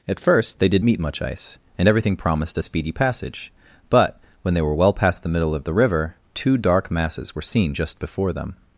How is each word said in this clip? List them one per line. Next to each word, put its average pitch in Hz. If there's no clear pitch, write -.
At 95
first 156
they 98
did 92
meet 117
much 78
ice, -
and 95
everything 107
promised 78
a 80
speedy 78
passage; -
but, -
when 87
they 85
were 76
well 92
past -
the 85
middle 82
of 71
the 80
river, 85
two 135
dark 98
masses 82
were 76
seen 85
just -
before 95
them. 71